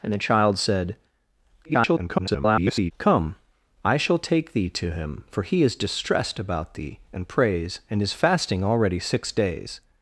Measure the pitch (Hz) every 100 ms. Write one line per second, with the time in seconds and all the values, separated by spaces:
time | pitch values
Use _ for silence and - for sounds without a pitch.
0 | 110 104 - 113 107 98 - 95 90 -
1 | _ _ _ _ _ _ - 123 117 123
2 | 87 - 92 104 107 107 92 - 87 -
3 | - 147 80 - _ _ _ _ 98 143
4 | - 170 - 165 156 117 90 - 87 82
5 | 76 69 - - 95 185 135 - 104 -
6 | - 415 - - 98 85 80 - 73 -
7 | - 98 90 - 120 87 85 - _ 104
8 | 101 - 160 180 - 92 98 117 101 90
9 | - 123 - - 98 71 50 - _ _